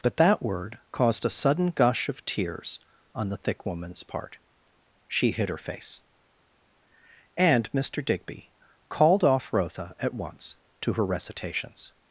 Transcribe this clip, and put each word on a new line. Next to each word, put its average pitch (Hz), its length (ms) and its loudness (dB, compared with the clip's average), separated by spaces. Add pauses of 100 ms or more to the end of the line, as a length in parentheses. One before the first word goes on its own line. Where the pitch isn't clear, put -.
But - 160 0
that 180 240 4
word 101 380 -4 (120)
caused 120 340 2
a - 140 2
sudden 170 320 2
gush - 380 2
of - 160 -10
tears - 540 -4 (340)
on 107 160 -2
the 98 80 -4
thick - 280 -4
woman's 87 380 -6
part; - 360 -10 (680)
she - 240 0
hid 101 180 -2
her 80 100 -6
face; - 420 -6 (1400)
and 151 340 4
Mister 139 300 0
Digby - 500 -6 (380)
called 180 340 4
off 131 300 2
Rotha 87 460 -2
at 131 140 -2
once - 420 -6 (260)
to 113 120 0
her 107 120 2
recitations. - 880 -4 (160)